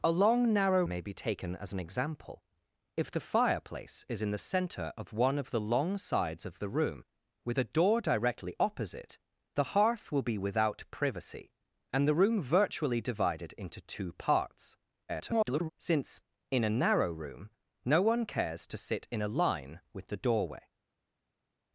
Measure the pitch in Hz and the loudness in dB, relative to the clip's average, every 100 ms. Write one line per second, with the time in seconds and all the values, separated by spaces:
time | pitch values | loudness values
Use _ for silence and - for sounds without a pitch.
0 | 165 170 202 247 240 208 196 185 175 90 | 2 4 4 4 4 4 4 4 2 -2
1 | 101 95 - 104 90 90 98 98 85 123 | -4 -4 -2 -2 -2 -4 -4 -4 -2 -2
2 | 147 151 - - _ _ _ _ _ - | -2 -6 -12 -14 _ _ _ _ _ -6
3 | 147 - - 220 247 90 - 67 - - | -2 -4 0 2 4 2 -2 -10 -6 -8
4 | - 107 104 104 - 185 180 - 80 - | -4 -2 0 0 0 0 0 -2 -4 -6
5 | 101 107 127 143 135 113 107 120 165 196 | -8 0 2 2 -2 -2 0 0 0 -2
6 | - 113 85 82 95 - 101 131 131 69 | 0 0 0 -4 -8 -6 -4 0 -2 -2
7 | - _ _ _ 120 117 117 156 185 226 | -14 _ _ _ -2 -2 0 2 4 2
8 | 175 113 120 - 87 - 208 - 104 - | 2 2 2 0 -8 -2 -2 0 -4 -6
9 | - - _ _ _ - 135 202 214 233 | -10 -16 _ _ _ -2 2 4 4 2
10 | - 143 120 104 98 101 110 - - - | -2 0 0 0 0 2 2 0 -14 -2
11 | 143 98 - 58 - _ _ _ _ 135 | -2 -2 -8 -10 -14 _ _ _ _ 2
12 | 143 151 202 226 127 170 208 - 139 120 | 4 6 4 4 2 2 2 0 0 0
13 | 110 107 90 82 85 - 92 - - - | 0 2 0 0 -8 -8 -8 -8 -8 -4
14 | 90 - - 135 67 - - - _ _ | -4 -4 2 2 2 -6 -8 -8 _ _
15 | - 82 - 226 214 139 160 _ - 156 | -8 -6 0 0 2 0 -4 _ 0 0
16 | - - _ _ _ 131 110 110 185 196 | 0 -6 _ _ _ 0 2 2 2 2
17 | 92 80 73 64 101 _ _ _ 123 156 | 0 -2 -8 -10 -16 _ _ _ 0 2
18 | 208 233 226 117 82 82 - 104 - 107 | 2 0 -2 -2 -2 -2 -4 -2 -2 -2
19 | - 107 107 123 170 78 67 82 _ 98 | -4 -4 -2 0 0 0 -8 -14 _ -12
20 | - 98 123 113 87 65 _ _ _ _ | -8 -2 0 2 0 -6 _ _ _ _
21 | _ _ _ _ _ _ _ | _ _ _ _ _ _ _